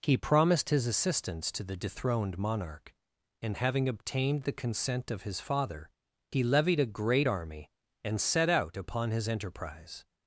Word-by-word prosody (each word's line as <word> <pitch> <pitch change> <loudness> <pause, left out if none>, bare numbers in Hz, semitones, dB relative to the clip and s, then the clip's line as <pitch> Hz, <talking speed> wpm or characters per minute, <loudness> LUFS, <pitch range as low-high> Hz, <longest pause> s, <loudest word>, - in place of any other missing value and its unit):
He 140 -4 +4
promised 155 +4 +4
his 145 -5 +3
assistance 110 - 0
to 105 - -5
the 95 0 -7
dethroned 100 0 -2
monarch; 100 -7 -5 0.5
and 110 -3 -4
having 130 +1 +1
obtained 130 +4 -1
the 140 - -1
consent 125 +1 -3
of 100 -5 -6
his 100 -3 -4
father, 130 - -3 0.4
he 130 -2 +1
levied 150 +6 +4
a 140 - +5
great 120 +6 +2
army, 80 - -3 0.3
and 105 -1 -1
set 165 +1 +4
out 170 - +2
upon 110 +4 -3
his 115 0 -1
enterprise. 90 -7 -7
115 Hz, 160 wpm, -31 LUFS, 95-135 Hz, 0.5 s, a